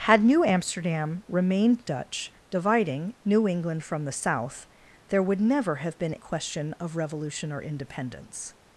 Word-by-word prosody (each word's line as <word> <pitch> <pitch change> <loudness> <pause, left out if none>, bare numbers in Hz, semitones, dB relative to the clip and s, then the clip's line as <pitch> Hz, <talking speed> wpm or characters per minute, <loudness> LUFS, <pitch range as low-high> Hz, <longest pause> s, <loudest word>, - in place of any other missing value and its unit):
Had 220 0 +8
New 285 +9 +7
Amsterdam 175 - 0
remained 195 +7 +3
Dutch, - - -5 0.2
dividing, 195 - +1
New 210 +1 +4
England 170 -3 -2
from 155 0 -5
the 135 - -5
South, - - -2 0.4
there 195 -1 +3
would 195 +1 +1
never 230 - +3
have 160 +3 -6
been 165 -3 -3
question 155 -2 -5
of 165 -1 -7
revolution 155 -1 -5
or 140 - -6
independence. 140 -4 -9
170 Hz, 145 wpm, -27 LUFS, 155-205 Hz, 0.4 s, Had